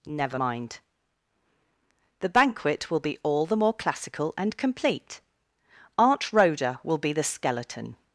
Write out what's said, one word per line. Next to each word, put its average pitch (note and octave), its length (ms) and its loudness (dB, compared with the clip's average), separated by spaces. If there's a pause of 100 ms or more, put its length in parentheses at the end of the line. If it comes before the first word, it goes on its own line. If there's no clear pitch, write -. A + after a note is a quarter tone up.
Never C#3 340 -4
mind. A#2+ 460 -4 (1400)
The F#3 100 -2
banquet A3+ 600 2
will D#3+ 100 0
be D3 220 -4
all D3+ 240 2
the G3+ 100 0
more G#3+ 180 2
classical - 640 -4
and G#3 200 -2
complete. - 640 -2 (800)
Aunt C4 340 4
Rhoda D3+ 520 4
will D#3+ 140 0
be D3 140 0
the D3+ 120 0
skeleton.' A#2+ 720 -4 (200)